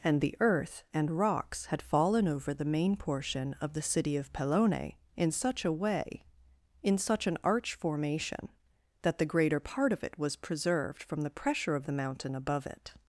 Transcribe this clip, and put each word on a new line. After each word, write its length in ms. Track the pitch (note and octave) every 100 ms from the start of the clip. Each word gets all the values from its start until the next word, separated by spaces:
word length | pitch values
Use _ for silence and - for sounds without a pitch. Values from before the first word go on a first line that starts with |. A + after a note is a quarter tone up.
And 160 | E3+ D3
the 160 | D3 -
earth 440 | A#3 E3+ - - -
and 180 | D#3 D3+
rocks 560 | D#3+ G#3 E3+ - - -
had 140 | D#3
fallen 460 | - D3+ E3+ A3+ F#3
over 260 | C#3+ C#3+
the 120 | C#3+
main 300 | D3+ D#3 F#3
portion 600 | G3+ - C#3 - C3+ C3 C3+
of 120 | D3+
the 80 | D3+
city 360 | - E3+ D3+ C#3+
of 160 | C#3
Pelone 640 | - C#3 E3 A3+ C#2 C#2+ - _
in 160 | - E3+
such 320 | - B3+ B3+
a 80 | F3+
way 540 | D#3+ G#3 F#3 - - - - - _ _ _
in 140 | G3+ G3
such 300 | - A3 G3
an 100 | E3
arch 320 | - A3+ -
formation 760 | - E3+ D3+ D3 D#3 - - - _ _ _ _ _
that 140 | E3+ -
the 80 |
greater 340 | D#3 E3 D#3 D3
part 340 | - - C4+
of 100 | G3+
it 140 | - -
was 180 | D3
preserved 680 | - - D#3+ F3 E3+ A#2+ -
from 180 | - D3+
the 80 | D3
pressure 460 | - C#4 D4 -
of 120 | D3 C#3+
the 60 |
mountain 420 | C#3+ C3+ C3 C3+
above 320 | C3+ C3+ C#3+ C3+
it. 280 | - - - _